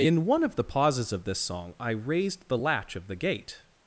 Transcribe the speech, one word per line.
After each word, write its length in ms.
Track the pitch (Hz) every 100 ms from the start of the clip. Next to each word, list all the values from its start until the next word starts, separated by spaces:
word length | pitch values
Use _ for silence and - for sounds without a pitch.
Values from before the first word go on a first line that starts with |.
In 240 | 151 165
one 180 | 170 311
of 120 | 302
the 80 | -
pauses 500 | - 139 151 127 110
of 120 | 95
this 140 | 92 95
song, 360 | - 90 87 -
I 120 | 120
raised 560 | 110 117 170 196 190 -
the 100 |
latch 400 | 123 143 131 -
of 140 | 95 92
the 80 | 92
gate. 460 | - 101 - - _ _